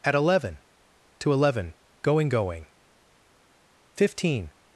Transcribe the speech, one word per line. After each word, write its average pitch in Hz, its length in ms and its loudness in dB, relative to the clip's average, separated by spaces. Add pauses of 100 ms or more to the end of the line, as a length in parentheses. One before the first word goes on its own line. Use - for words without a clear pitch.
at 139 120 0
eleven! 143 440 0 (600)
to 147 120 0
eleven, 135 440 0 (260)
going 151 280 2
going!" 92 360 -2 (1300)
"Fifteen!" 135 580 -2 (240)